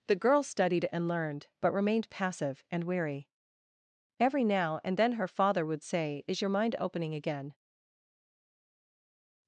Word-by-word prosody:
The 210 - +5
girl 265 +9 +5
studied 180 -9 +1
and 170 0 -2
learned, 160 -4 -3
but 180 -2 +3
remained 210 +3 +1
passive 160 -8 -4
and 170 -1 -2
weary. 160 -6 -3 0.9
Every 260 +3 +4
now 180 -7 +1
and 185 0 -2
then 225 +3 +5
her 200 -6 -2
father 195 -1 +2
would 155 -1 -4
say: 150 -6 -3
"Is 190 -2 -2
your 200 - 0
mind 215 +4 +1
opening 165 -3 -3
again?" 145 -2 -5
180 Hz, 145 wpm, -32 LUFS, 155-200 Hz, 0.9 s, The